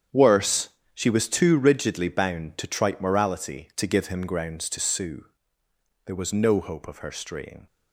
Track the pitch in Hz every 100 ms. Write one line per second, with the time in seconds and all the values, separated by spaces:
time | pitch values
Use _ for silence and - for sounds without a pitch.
0 | _ 131 131 101 - - - _ _ -
1 | 123 110 - - 175 156 135 135 113 87
2 | 87 - 95 85 80 - - - 104 -
3 | 92 101 104 90 - 69 80 - 101 101
4 | - 90 92 87 82 80 - - - -
5 | 90 69 - _ _ _ _ _ _ _
6 | - 92 90 104 113 101 - 80 - -
7 | 76 - - 80 - - - _ _